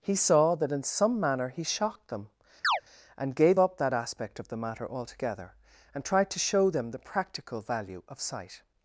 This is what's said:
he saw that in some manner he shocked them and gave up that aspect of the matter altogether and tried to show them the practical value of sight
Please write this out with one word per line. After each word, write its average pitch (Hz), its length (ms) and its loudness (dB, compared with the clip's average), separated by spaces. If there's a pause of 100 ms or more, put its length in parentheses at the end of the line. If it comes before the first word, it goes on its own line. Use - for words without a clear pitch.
he 196 140 0
saw 165 400 6
that 151 160 -2
in 143 120 -2
some 220 360 0
manner 131 300 0
he 147 140 -8
shocked - 440 -4
them 104 220 -8 (880)
and 135 180 -4
gave 180 240 6
up 185 200 4
that 131 160 0
aspect 117 460 -6
of - 80 -14
the 117 100 -8
matter 113 320 -8
altogether 113 640 -8 (400)
and 143 100 -8
tried 196 280 2
to - 80 -6
show 196 300 4
them 120 220 -2
the 127 60 -10
practical - 640 -6
value 98 460 -6
of 131 120 -16
sight - 420 -10 (220)